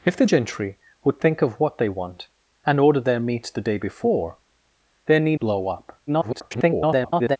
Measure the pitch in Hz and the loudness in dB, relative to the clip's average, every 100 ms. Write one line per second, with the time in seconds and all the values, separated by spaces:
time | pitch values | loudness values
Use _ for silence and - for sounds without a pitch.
0 | - - 254 156 113 - 101 98 _ _ | -2 2 2 2 0 -6 -8 -8 _ _
1 | 143 - 160 156 143 107 151 - 110 92 | -2 2 0 2 -2 0 -4 0 -2 -2
2 | 90 90 - _ _ _ - 143 143 143 | -8 -12 -20 _ _ _ 0 4 4 4
3 | 123 120 117 120 - - 107 104 98 - | 0 0 -2 -4 -6 -6 -4 -4 -4 -4
4 | 233 170 82 - _ _ _ _ _ _ | -2 -2 -4 -10 _ _ _ _ _ _
5 | - 156 156 156 110 101 95 87 - - | 2 2 2 0 0 -2 -4 -8 -12 -16
6 | - 151 113 - - 117 170 147 156 135 | -4 -2 -2 -8 -8 -2 0 2 2 0
7 | 123 170 120 | 0 -2 0